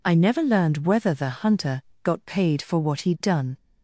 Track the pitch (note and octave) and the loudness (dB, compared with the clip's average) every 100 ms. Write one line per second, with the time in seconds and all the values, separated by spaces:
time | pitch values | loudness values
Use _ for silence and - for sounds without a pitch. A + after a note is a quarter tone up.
0 | F#3 E3 F#3 B3+ D4+ G#3 E3 D3+ D#3 A3 | 4 4 4 2 2 2 2 0 0 0
1 | G#3 D3 C3+ B2+ A3 G#3 C#3+ C3 - _ | 0 -2 -4 -2 0 0 -2 -6 -8 _
2 | - E3 - G3+ F3 D3 - E3+ D3+ C#3+ | -4 -4 -4 -2 0 0 -2 -2 -2 -2
3 | F3+ E3+ G#3 E3 C3 C3+ _ _ | -2 -2 -2 -2 -2 -8 _ _